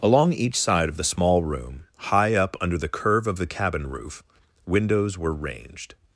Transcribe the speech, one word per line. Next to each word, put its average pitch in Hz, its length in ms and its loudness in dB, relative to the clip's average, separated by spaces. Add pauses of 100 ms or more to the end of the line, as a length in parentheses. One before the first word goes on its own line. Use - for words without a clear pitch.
Along 143 300 6
each 123 260 -2
side 85 300 2
of 78 80 -8
the 87 60 -4
small 87 400 4
room, 67 400 -6 (120)
high 104 380 2
up 95 260 0
under 87 160 0
the 78 140 -4
curve 110 380 0
of 95 100 -2
the 92 80 -2
cabin 85 400 -4
roof, - 380 -12 (420)
windows 104 500 0
were 82 160 -2
ranged. 71 640 -10 (220)